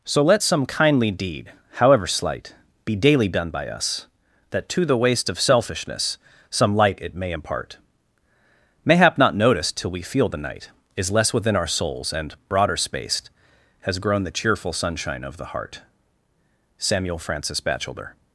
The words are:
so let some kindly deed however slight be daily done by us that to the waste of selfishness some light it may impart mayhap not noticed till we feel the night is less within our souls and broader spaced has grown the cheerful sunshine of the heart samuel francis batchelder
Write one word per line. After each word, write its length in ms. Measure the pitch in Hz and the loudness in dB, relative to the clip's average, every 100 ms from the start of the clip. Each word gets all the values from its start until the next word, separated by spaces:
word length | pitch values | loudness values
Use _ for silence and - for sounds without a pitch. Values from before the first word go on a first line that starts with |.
so 200 | - 151 | 0 2
let 200 | 147 208 | 4 4
some 240 | - 165 | 4 0
kindly 460 | 127 - 156 139 110 | 0 2 4 4 2
deed 400 | 90 95 71 57 - _ | -2 -6 -6 -14 -20 _
however 320 | - 127 135 87 | 2 6 6 4
slight 460 | - 82 65 - - _ _ | -2 -2 -6 -10 -20 _ _
be 100 | - | -6
daily 340 | 104 139 147 101 | 2 4 6 2
done 220 | 87 85 | 0 -4
by 160 | 78 67 | -6 -8
us 400 | 55 - - - _ _ _ _ | -6 -6 -6 -12 _ _ _ _
that 180 | 95 - | -6 -2
to 160 | - | -2
the 120 | 165 123 | 2 2
waste 320 | 123 120 - | 2 2 -2
of 120 | 90 | -2
selfishness 760 | - 123 - - - - - - _ _ _ | 4 4 4 -8 -8 -6 -6 -8 _ _ _
some 260 | - 107 | 0 2
light 240 | 104 104 90 | 4 2 2
it 160 | - 82 | -10 -8
may 160 | 92 | -6
impart 480 | 82 - 64 - - _ _ _ _ _ _ _ _ _ _ | -6 -6 -8 -8 -18 _ _ _ _ _ _ _ _ _ _
mayhap 320 | - 175 175 - | 2 6 6 6
not 180 | 123 | 2
noticed 420 | 85 117 98 - - | 4 4 4 -2 -6
till 140 | 92 | -6
we 120 | 87 | -6
feel 260 | - 135 104 | -4 0 0
the 80 | 80 | -2
night 320 | 73 - - _ _ - | -8 -12 -18 _ _ -6
is 120 | 92 | 0
less 220 | 107 - | 2 2
within 240 | 123 110 98 | 0 2 0
our 100 | 82 | 0
souls 460 | - 82 64 65 | -2 -4 -6 -8
and 240 | 80 73 - _ | -8 -8 -14 _
broader 260 | 95 101 82 | 2 2 0
spaced 540 | - 69 52 - - _ _ _ _ _ | -4 -6 -4 -6 -6 _ _ _ _ _
has 180 | - 92 | -6 -4
grown 260 | 101 101 | 0 0
the 120 | 90 - | -2 -2
cheerful 380 | 113 101 90 | 0 0 -2
sunshine 500 | 80 90 80 82 65 | -4 -4 -4 -6 -8
of 140 | 67 73 | -10 -12
the 140 | 65 | -10
heart 280 | 65 - - _ _ _ _ _ _ _ _ _ _ | -10 -10 -16 _ _ _ _ _ _ _ _ _ _
samuel 420 | - 98 92 82 | -2 -2 -2 -6
francis 420 | - 76 - - | -6 -6 -6 -6
batchelder 560 | - 64 - 62 - _ _ | -4 -4 -6 -10 -14 _ _